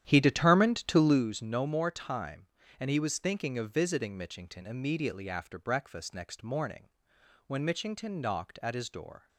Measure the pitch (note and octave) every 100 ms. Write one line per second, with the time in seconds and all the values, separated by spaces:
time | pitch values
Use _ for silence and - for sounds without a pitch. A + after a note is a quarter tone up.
0 | - C#3+ C#3 - E3 F3+ A3+ A#3+ - E3+
1 | D#3 C#3+ A2+ G#2 A2 A#2 C#3+ D3+ E3+ -
2 | - B2+ D#2 D#2+ F#2+ _ _ - C3 D3
3 | D3+ - F#3 G3+ D3 B2 G#2+ D3 F3 D#3
4 | A2 G2 F2 - F2 F2+ F2+ B2 C#3 D#3
5 | C3+ F#2+ F#2+ F2+ - F2+ - C3 - E2+
6 | - F#2 E2+ - A2 C#3+ C#3 - _ _
7 | _ _ _ _ _ C3+ D3+ E3 A3 G#3+
8 | A3 F#3+ A#2 F#2 E2+ - A#2 A#2+ A#2 F2+
9 | - - _